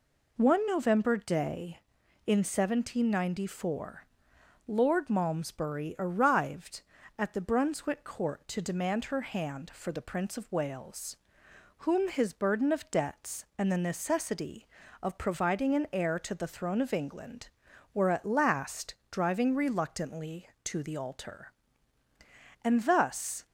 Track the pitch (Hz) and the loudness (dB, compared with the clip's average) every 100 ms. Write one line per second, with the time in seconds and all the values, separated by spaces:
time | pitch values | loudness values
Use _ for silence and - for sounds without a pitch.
0 | _ _ _ - 240 359 427 359 240 214 | _ _ _ 4 6 6 4 2 4 4
1 | 226 226 - 165 147 165 175 165 _ _ | 4 0 0 0 0 -4 -10 -14 _ _
2 | _ _ - 208 190 - 190 233 240 247 | _ _ 2 2 2 2 2 0 0 0
3 | 233 196 180 180 196 - 180 143 - - | 2 2 0 -2 -6 -4 -4 -4 -6 -12
4 | - _ _ _ - _ - 214 262 339 | -20 _ _ _ -20 _ -4 2 4 4
5 | 285 196 170 160 160 - 151 147 156 - | 2 0 2 -2 -6 -6 -4 -4 -6 -4
6 | 185 180 269 247 143 151 - - _ - | -4 4 4 4 0 -8 -14 -18 _ -20
7 | - - 208 202 180 233 285 302 - 285 | -20 -4 -2 -2 2 2 2 -2 -4 -6
8 | - - 170 - - - 185 180 180 214 | -8 -4 -4 -4 -8 -6 -4 -2 0 -2
9 | - 269 - 202 151 139 170 - - 147 | -2 -4 -4 -4 -4 -6 -12 -8 -6 -6
10 | - 180 190 - 202 175 143 131 - - | -6 -4 -4 -6 -4 -2 -2 -6 -12 -12
11 | - - _ _ - - - _ - 359 | -12 -14 _ _ -20 -20 -20 _ 2 2
12 | 381 277 214 - 196 214 277 311 - 180 | 2 2 0 2 0 2 2 0 0 0
13 | 143 - - - - - 196 180 175 165 | 0 -6 -12 -12 -10 -2 2 2 0 -4
14 | - 320 - 190 151 - _ - - - | 0 0 0 -6 -6 -10 _ -20 -20 -6
15 | 185 - 208 170 175 202 269 285 302 190 | -6 -2 -4 0 0 2 2 2 0 0
16 | 170 170 - 185 165 - 175 202 262 185 | 0 -2 -4 -6 -6 -6 -2 -2 0 -2
17 | 143 - - - - _ _ - _ 202 | -2 -8 -14 -16 -18 _ _ -20 _ 2
18 | 185 175 202 254 285 147 135 - - - | 2 2 2 2 4 2 -4 -10 -12 -16
19 | _ - 175 185 254 262 285 202 156 - | _ -2 0 2 2 2 0 0 -2 -4
20 | 151 160 156 165 - _ - 170 151 156 | -8 -8 -8 -10 -14 _ -6 -4 -4 -6
21 | 131 - - - - _ _ _ _ _ | -8 -10 -14 -14 -20 _ _ _ _ _
22 | _ _ - - - - 233 233 233 359 | _ _ -20 -20 -20 -4 2 4 6 6
23 | 135 - - - - | 6 0 -8 -8 -10